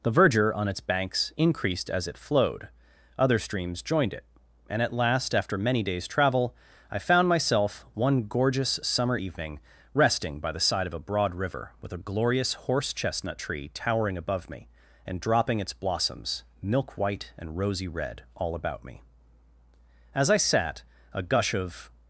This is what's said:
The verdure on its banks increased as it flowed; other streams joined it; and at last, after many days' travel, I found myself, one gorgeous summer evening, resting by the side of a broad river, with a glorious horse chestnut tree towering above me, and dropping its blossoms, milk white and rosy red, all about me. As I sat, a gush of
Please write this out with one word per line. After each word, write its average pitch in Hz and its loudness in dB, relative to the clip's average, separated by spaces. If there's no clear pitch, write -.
The 117 4
verdure 113 6
on 104 0
its 98 -2
banks 92 -2
increased 143 0
as 92 -2
it - -8
flowed; 107 0
other 127 4
streams 90 -4
joined 147 0
it; - -12
and 110 -2
at 120 -2
last, 120 0
after 101 0
many 113 0
days' 90 -2
travel, 127 2
I 104 -4
found 180 4
myself, 120 2
one 127 2
gorgeous 131 0
summer 123 0
evening, 82 -6
resting 92 2
by 80 -2
the 73 -6
side 95 0
of 85 -6
a 82 -6
broad 101 0
river, 87 -6
with - -10
a 87 -8
glorious 120 0
horse 135 0
chestnut - -4
tree 73 -6
towering 110 -2
above 90 -4
me, 67 -12
and 90 -6
dropping 113 2
its 92 -6
blossoms, 87 -4
milk 120 -2
white 101 -2
and 80 -8
rosy 95 0
red, 76 -6
all 85 -2
about 78 -6
me. 60 -16
As 139 2
I 208 6
sat, 87 0
a 98 -2
gush 113 2
of 92 -4